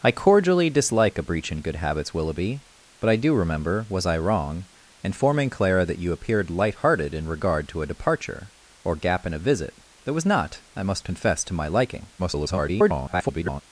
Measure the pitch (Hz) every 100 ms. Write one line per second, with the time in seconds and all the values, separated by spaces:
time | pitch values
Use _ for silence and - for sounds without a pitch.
0 | 123 - 190 202 180 180 165 143 - 110
1 | 107 - 73 82 - 78 82 78 78 76
2 | 73 85 80 76 95 139 - - - -
3 | 113 110 147 135 82 78 76 104 110 95
4 | 87 82 85 107 73 82 92 - - -
5 | 98 - 135 147 135 - 95 92 87 87
6 | 87 82 - 107 87 85 107 - 151 147
7 | 73 78 80 80 95 78 73 82 73 -
8 | - 160 - - 101 - - - - 78
9 | 90 90 90 76 104 120 76 - - -
10 | - 156 180 185 78 - - - 95 95
11 | - 90 110 85 - 85 76 101 131 -
12 | - - 90 71 73 90 73 95 208 73
13 | 67 - - 76 85 69 -